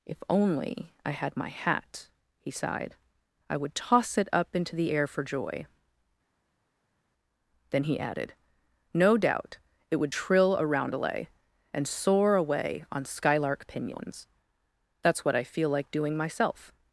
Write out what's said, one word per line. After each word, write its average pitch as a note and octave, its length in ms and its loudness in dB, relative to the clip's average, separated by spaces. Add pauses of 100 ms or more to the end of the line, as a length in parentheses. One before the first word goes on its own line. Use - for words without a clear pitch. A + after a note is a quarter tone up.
"If - 240 -10
only F#3+ 640 0 (140)
I D3 60 -2
had D3 260 -4
my - 120 -6
hat," - 600 -4 (300)
he - 120 -10
sighed, - 440 -6 (540)
"I D3 80 -2
would C#3+ 180 -6
toss - 420 2
it G3+ 160 2
up F3 220 0
into F3 200 -2
the E3 160 0
air D3 180 2
for - 160 -6
joy." F#2+ 420 -6 (2000)
Then C#3 140 2
he D3+ 140 0
added, - 360 -6 (600)
"No G3 240 6
doubt - 400 0 (320)
it - 60 2
would D3 180 0
trill F#3+ 460 4
a D#3+ 100 0
roundelay C3+ 600 -2 (460)
and C#3+ 140 -2
soar G3+ 480 4
away D3+ 560 0
on C#3 140 -4
skylark D3 640 0
pinions. - 600 -10 (760)
That's E3+ 220 2
what C#3 120 0
I B2 80 0
feel D#3+ 260 -2
like C#3+ 220 -2
doing D3+ 260 -2
myself. - 560 -4 (200)